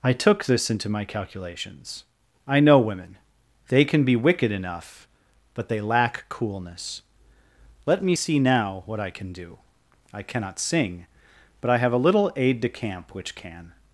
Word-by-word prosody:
"I 125 Hz, 0 st, +4 dB
took 200 Hz, +11 st, +3 dB
this 120 Hz, -2 st, +1 dB
into 110 Hz, -1 st, -4 dB
my 105 Hz, 0 st, -4 dB
calculations. 95 Hz, -4 st, -10 dB, 0.4 s
I 140 Hz, +1 st, +4 dB
know 145 Hz, -1 st, +9 dB
women; 95 Hz, -6 st, -5 dB, 0.5 s
they 135 Hz, +3 st, +5 dB
can 145 Hz, +1 st, +3 dB
be 130 Hz, -2 st, +4 dB
wicked 140 Hz, -1 st, +2 dB
enough, 90 Hz, -4 st, -9 dB, 0.5 s
but -, -, -8 dB
they 110 Hz, -2 st, -3 dB
lack 120 Hz, +3 st, 0 dB
coolness. 95 Hz, -6 st, -8 dB, 0.8 s
Let 195 Hz, -, +2 dB
me 185 Hz, -2 st, +2 dB
see 160 Hz, -3 st, +1 dB
now 115 Hz, -8 st, +1 dB
what 110 Hz, 0 st, -7 dB
I 100 Hz, -, -5 dB
can 95 Hz, 0 st, -12 dB
do. 90 Hz, -2 st, -16 dB, 0.5 s
I -, -, -11 dB
cannot 95 Hz, -, -7 dB
sing, 90 Hz, -, -2 dB, 0.6 s
but 125 Hz, -, 0 dB
I 125 Hz, -, +4 dB
have 125 Hz, 0 st, +1 dB
a -, -, +3 dB
little 185 Hz, +8 st, +4 dB
aide 130 Hz, -2 st, +1 dB
de 125 Hz, -, -1 dB
camp 95 Hz, -9 st, -10 dB
which -, -, -10 dB
can." 85 Hz, -1 st, -16 dB
115 Hz, 170 wpm, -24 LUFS, 95-130 Hz, 0.8 s, know